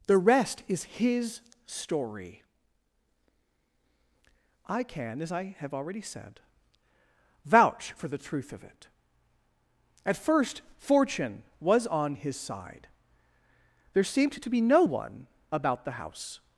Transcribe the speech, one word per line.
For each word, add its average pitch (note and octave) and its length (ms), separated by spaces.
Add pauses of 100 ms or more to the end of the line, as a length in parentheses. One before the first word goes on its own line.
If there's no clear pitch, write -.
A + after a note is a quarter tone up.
The G3 100
rest A3 500
is F#3 160
his A#3+ 580 (240)
story. G#2 800 (2250)
I A3+ 180
can, B2+ 380
as E3 100
I F#3+ 280
have C#3 140
already E3 280
said, G#2 380 (1040)
vouch G3 480
for - 140
the C#3 100
truth - 360
of G2 100
it. - 240 (1200)
At - 120
first, - 440 (160)
fortune D3+ 680 (160)
was G#3+ 280
on D3 280
his C#3 220
side. - 500 (1040)
There G3 100
seemed C#4 380
to - 80
be A#3 120
no C#4 220
one B2 460 (240)
about C#3 340
the C3 80
house. - 480 (160)